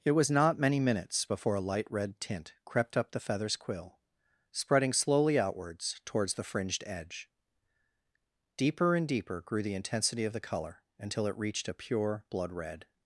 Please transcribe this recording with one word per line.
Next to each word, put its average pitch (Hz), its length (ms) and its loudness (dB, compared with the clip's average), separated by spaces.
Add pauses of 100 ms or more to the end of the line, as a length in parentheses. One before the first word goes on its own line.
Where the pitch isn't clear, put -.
It 147 80 4
was 147 200 4
not 147 260 6
many 139 220 2
minutes 117 460 0
before 104 280 0
a 98 80 0
light 95 300 -2
red 101 280 -4
tint - 360 -8 (100)
crept - 320 0
up 120 140 0
the 120 80 -6
feather's 104 360 -2
quill, 92 440 -10 (520)
spreading 135 420 2
slowly 147 440 4
outwards 92 680 -2
towards 101 280 0
the 110 100 -4
fringed 95 440 -2
edge. 87 420 -10 (1300)
Deeper 175 380 4
and 170 120 0
deeper 101 340 -2
grew 107 200 -2
the 101 140 -4
intensity 110 500 -2
of 107 80 -4
the 113 60 -6
color 82 440 -6 (140)
until 104 300 -2
it 101 100 -2
reached 107 300 -4
a 92 60 -8
pure 107 580 -2
blood 90 200 -2
red. 82 360 -10 (180)